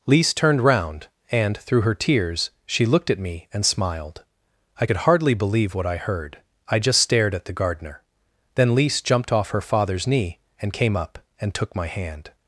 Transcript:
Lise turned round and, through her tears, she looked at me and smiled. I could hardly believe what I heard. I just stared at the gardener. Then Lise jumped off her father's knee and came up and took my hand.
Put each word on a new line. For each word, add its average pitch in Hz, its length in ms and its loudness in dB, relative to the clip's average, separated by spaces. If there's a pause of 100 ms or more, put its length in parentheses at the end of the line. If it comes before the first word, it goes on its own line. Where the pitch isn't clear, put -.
Lise 160 260 4
turned 151 280 2
round 90 460 2 (240)
and, 104 260 0
through - 240 0
her 107 140 0
tears, 90 540 -2 (160)
she - 200 0
looked 143 240 0
at 95 100 0
me 87 340 -8
and 104 120 -2
smiled. 80 580 -4 (560)
I 117 80 0
could 110 140 0
hardly 160 360 4
believe 104 400 0
what 95 120 -4
I 87 100 -2
heard. 85 420 -6 (300)
I 113 120 2
just 117 200 2
stared 107 340 2
at 90 120 -8
the 98 60 -10
gardener. 85 500 -6 (540)
Then 123 200 4
Lise 139 260 0
jumped 123 300 0
off 107 180 0
her 104 120 -2
father's 95 440 -2
knee 120 340 -2 (200)
and 101 140 -6
came 110 240 0
up 85 240 -6 (200)
and 104 140 -4
took - 220 -4
my 85 120 -4
hand. 80 440 -10 (160)